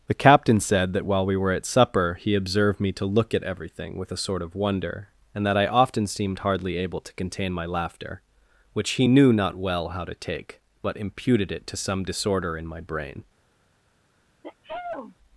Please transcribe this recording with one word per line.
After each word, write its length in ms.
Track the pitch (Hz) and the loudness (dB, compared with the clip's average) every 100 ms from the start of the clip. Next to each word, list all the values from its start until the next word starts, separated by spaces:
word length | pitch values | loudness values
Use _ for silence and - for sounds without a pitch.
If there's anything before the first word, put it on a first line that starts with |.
| - | -4
The 60 | |
captain 460 | - 135 147 - 107 | 4 8 8 6 2
said 340 | - 98 92 | 4 0 2
that 120 | 92 | -2
while 200 | 80 98 | -2 0
we 120 | 95 95 | 0 0
were 140 | 95 | 0
at 140 | 92 | -2
supper 520 | - 131 120 98 87 87 | 0 4 4 4 0 -2
he 160 | 110 | 0
observed 440 | 101 92 98 104 98 | 0 0 2 2 2
me 120 | 98 | -4
to 120 | - | -4
look 280 | 98 104 113 | 0 2 2
at 100 | 101 | -2
everything 540 | - 87 82 - 87 92 | -4 -8 -12 -12 -10 -10
with 140 | 92 | -8
a 60 | 92 | -6
sort 240 | - 92 | -4 -6
of 140 | 85 | -6
wonder, 540 | 98 101 95 87 - 101 _ _ | -2 0 0 -4 -8 -14 _ _
and 100 | 104 | -2
that 120 | 101 101 | 2 2
I 100 | 101 | 4
often 400 | 120 131 - 101 | 4 4 2 -2
seemed 320 | - 101 95 | -2 -4 -2
hardly 380 | 101 95 92 87 | -2 -2 -2 -4
able 240 | 92 87 | -4 -6
to 120 | - | -10
contain 400 | - 92 - 95 | -8 -8 -4 -4
my 120 | 90 | -4
laughter, 560 | 85 87 82 - - 92 _ _ _ _ _ | -4 -4 -6 -8 -14 -14 _ _ _ _ _
which 180 | 107 104 | -6 -4
he 160 | - 127 | 2 6
knew 260 | 131 139 | 8 8
not 260 | 110 95 92 | 6 2 -2
well 300 | 95 87 82 | -4 -2 -4
how 160 | 90 | -8
to 100 | 85 | -8
take, 460 | 85 - 82 - - _ _ | -10 -8 -8 -10 -20 _ _
but 140 | 101 - | -6 -4
imputed 560 | 101 - - 117 92 | -8 -4 2 2 2
it 140 | 92 - | -6 -8
to 80 | - | -8
some 280 | - 95 | -4 -4
disorder 520 | 90 - 110 95 85 80 | -4 -4 -2 -2 -2 -6
in 100 | 82 | -10
my 140 | 80 | -12
brain. 440 | 78 78 71 - - _ _ _ _ _ _ _ _ _ _ _ 320 _ - 659 698 605 466 _ _ | -8 -8 -8 -12 -18 _ _ _ _ _ _ _ _ _ _ _ -20 _ -12 -10 -8 -10 -12 _ _